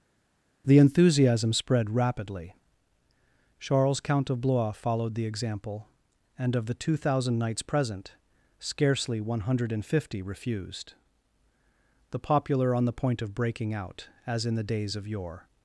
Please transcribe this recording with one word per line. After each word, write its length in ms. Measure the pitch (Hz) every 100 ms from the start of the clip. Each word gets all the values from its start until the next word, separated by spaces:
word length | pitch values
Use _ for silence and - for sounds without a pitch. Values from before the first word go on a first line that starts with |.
| _ _ _ _ _ _ 135
The 120 | 143
enthusiasm 720 | 143 175 180 143 127 117 113
spread 400 | 110 - 123 107
rapidly. 600 | 117 123 120 101 95 85 _ _ _ _ _ _ _ _ _ _ _
Charles 400 | - 135 135 139
count 320 | - 143 135
of 100 | 127
Blois 300 | 131 127 110
followed 420 | 104 120 113 117
the 120 | 110 110
example, 600 | 104 117 107 - 104 - _ _ _ _ -
and 160 | 123 123
of 100 | 110
the 80 |
two 220 | 120 - 151
thousand 420 | 151 131 127 117
knights 240 | 113 110
present, 520 | - 151 123 98 - _ _ _ _ _
scarcely 640 | - - 143 135 - 113
one 220 | 107 117
hundred 300 | 101 127 117
and 140 | 110 104
fifty 380 | 156 - 104
refused. 680 | 95 98 123 107 87 - - _ _ _ _ _ _ _ _ _ _ _ _
The 80 | 131
popular 560 | - 147 - 135 127
on 120 | 123 120
the 60 |
point 300 | - 131 120
of 140 | 110 101
breaking 400 | 117 - 110 107
out 320 | 90 - - _ -
as 180 | 117
in 120 | 117 113
the 80 |
days 320 | 104 110 104 104
of 100 | 101
yore. 400 | 107 87 82 - _